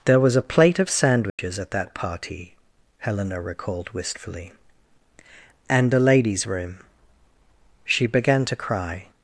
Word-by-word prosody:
"There 130 0 +7
was 130 -1 +4
a 130 - +5
plate 170 +6 +4
of 190 -1 +2
sandwiches 105 - +1
at 95 - -8
that - - -5
party," 90 -1 -9 0.4
Helena 100 -3 -5
recalled 90 0 -8
wistfully. - - -9 1.2
"And 125 -1 +3
a 130 - +5
ladies' 125 -7 +4
room." 90 0 -7 1.0
She 125 - +2
began 130 +3 +2
to - - -3
cry. 95 -3 -6
110 Hz, 130 wpm, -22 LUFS, 90-130 Hz, 1.2 s, There